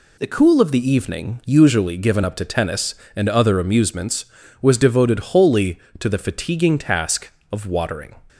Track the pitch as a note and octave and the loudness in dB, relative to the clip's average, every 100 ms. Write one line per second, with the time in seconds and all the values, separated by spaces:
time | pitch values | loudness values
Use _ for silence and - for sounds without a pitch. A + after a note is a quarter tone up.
0 | _ _ A#2+ - D#4+ D#4 F3+ C3 B2+ C3+ | _ _ -10 2 4 6 2 2 0 -2
1 | - E2 F2 A#2+ - C#3+ D3+ A#2 F2+ F2 | -2 -8 -8 -10 0 6 6 4 -2 -2
2 | A2 G#2 F#2 - - - G2 G2+ - - | -2 0 -2 -4 -6 -4 -4 -4 -8 -12
3 | - - G#2 A2+ A2 F#2+ F2+ A2+ G#2 F2+ | -14 -4 0 2 2 0 0 0 0 -4
4 | F#2 - - _ - _ C3+ A#2+ C3 A#2+ | -8 -8 -10 _ -20 _ 0 4 2 2
5 | B2 G#2 - F#3 F#3 A2+ F#2 F2 _ - | 0 0 0 4 4 4 -2 -6 _ -8
6 | A2+ G2 - - - E3 E3+ D3 - F2 | -6 -4 -6 -8 -8 -2 0 0 -2 -4
7 | D#2+ - - _ _ G#2 G2+ F2 E2 D2+ | -2 -6 -8 _ _ -10 -4 -4 -4 -8
8 | C#2+ - _ | -14 -20 _